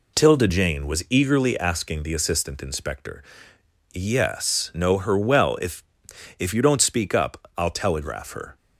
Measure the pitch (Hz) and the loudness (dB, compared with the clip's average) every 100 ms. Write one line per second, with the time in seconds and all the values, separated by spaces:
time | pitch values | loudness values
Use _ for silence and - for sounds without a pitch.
0 | _ - 156 151 107 87 90 71 71 80 | _ 4 6 6 4 4 0 -2 -4 -4
1 | - 131 135 143 127 104 87 82 - 78 | 0 0 2 2 0 0 -2 -4 -6 -6
2 | 76 80 - 73 - 69 67 - 71 69 | -4 -4 -2 -2 -4 -8 -10 -8 -8 -10
3 | - - - - - _ _ _ _ 90 | -14 -16 -20 -20 -20 _ _ _ _ -8
4 | 95 123 80 - - - - 85 90 95 | -2 0 0 -2 -4 -4 -4 -2 2 2
5 | 95 101 110 139 78 55 87 - _ _ | 2 0 4 4 2 0 -6 -8 _ _
6 | - - - - 90 110 143 143 - 123 | -20 -20 -20 -6 -2 2 4 4 2 0
7 | 95 110 67 - - - 87 - 101 80 | 0 0 0 -6 -12 -2 -2 0 -2 -2
8 | 69 50 - - 50 - _ | -4 -10 -10 -12 -12 -16 _